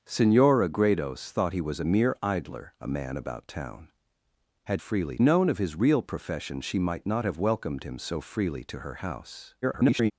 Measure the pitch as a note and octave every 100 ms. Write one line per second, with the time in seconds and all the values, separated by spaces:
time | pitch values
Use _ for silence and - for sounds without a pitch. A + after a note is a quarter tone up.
0 | - - A2 A2 C#3 C3 F#2 F2+ G#2 F#2
1 | C#2+ C2 - - F2+ F2+ D2+ D2+ D#2+ G#2
2 | B2 - G2+ F#2+ D2 A#1+ - _ A#1+ C#2+
3 | C2 C2+ C2 A#1+ - - C2 G#1 D#2+ _
4 | _ _ _ _ _ _ - G2 - G#2+
5 | D#2 B1 B2+ F3 F#3 G#2+ F#2 D2+ B2+ C#3+
6 | - D#2+ - D2+ - C#2 - G2 F2+ E2+
7 | G2 A2 G#2+ D#2 G#2 A2 E2+ C#2 C#2 C2
8 | - E2 - - F#2 C#2 B1 C#2 C2+ -
9 | F#2 B1 - - - _ B2+ - B2 -
10 | A2